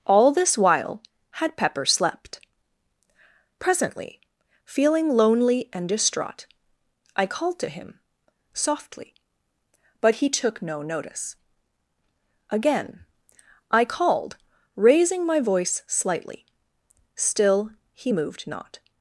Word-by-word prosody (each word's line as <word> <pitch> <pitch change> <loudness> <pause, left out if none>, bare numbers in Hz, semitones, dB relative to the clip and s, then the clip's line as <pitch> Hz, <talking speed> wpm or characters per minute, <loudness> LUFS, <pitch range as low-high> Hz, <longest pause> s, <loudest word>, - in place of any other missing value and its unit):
All 210 +8 +7
this 365 +4 +3
while - - +2 0.3
had 320 -1 -4
Pepper - - -2
slept. - - +1 1.2
Presently, 370 +6 -2 0.4
feeling 310 +3 +1
lonely 240 0 +3
and 180 -1 -7
distraught, 220 +2 -1 0.7
I 195 - +2
called 345 - -5
to - - -5
him, - - -16 0.5
softly; 300 -1 -4 0.9
but 225 0 +5
he 280 +4 0
took 235 -5 -1
no 155 -5 -7
notice. 155 0 -7 1.1
Again, 220 +8 -2 0.6
I 225 +1 +5
called, 350 +7 -1 0.4
raising 345 - +5
my 325 -2 +1
voice 190 -8 0
slightly; - - -3 0.7
still 205 +1 +2 0.2
he 250 -3 -4
moved 155 -10 -4
not. - - -12
240 Hz, 100 wpm, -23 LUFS, 205-320 Hz, 1.2 s, All